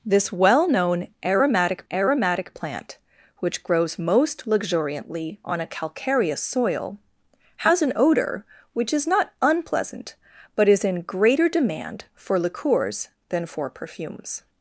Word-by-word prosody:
This 200 0 +3
well 220 - +5
known 175 -8 +1 0.2
aromatic 185 -3 +2
aromatic 190 -2 +1
plant, - - -9 0.4
which 175 -2 -3
grows 165 -1 0
most 240 - +1
luxuriantly 165 -4 -2
on 175 -2 -3
a 165 - -4
calcareous 160 - -2
soil, 240 -4 -2 0.6
has 335 0 +4
an 270 - +2
odor 295 +7 +2 0.3
which 235 +1 -2
is 300 +1 +1
not 385 +3 +2
unpleasant 325 +1 -1 0.4
but 210 -1 +5
is 205 -1 +6
in 185 -4 -1
greater 230 - +3
demand 325 -7 -2
for 190 - -1
liqueurs 175 - -1 0.2
than 170 -1 -3
for 150 -4 -6
perfumes. - - -10
195 Hz, 125 wpm, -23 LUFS, 175-270 Hz, 0.6 s, is